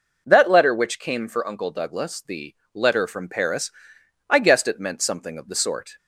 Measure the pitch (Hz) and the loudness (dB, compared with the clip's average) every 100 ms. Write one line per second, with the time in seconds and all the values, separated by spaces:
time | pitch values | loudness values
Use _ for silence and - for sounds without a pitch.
0 | _ _ - 214 208 180 147 113 120 - | _ _ 4 6 8 6 4 0 -2 -4
1 | - 123 113 120 101 104 90 82 82 85 | -6 -6 -6 -6 -6 -6 -8 -6 -6 -6
2 | 160 - - 87 73 _ _ 104 120 117 | -8 -10 -10 -10 -12 _ _ 0 0 2
3 | 92 101 90 - 87 110 - - - - | -2 -6 -8 -4 -4 -4 -8 -12 -20 -20
4 | _ _ _ 285 190 127 - - 95 82 | _ _ _ 2 6 4 2 -6 -8 -4
5 | - 87 87 80 73 90 - 69 - - | -6 -6 -10 -14 -8 -6 -4 -6 -10 -20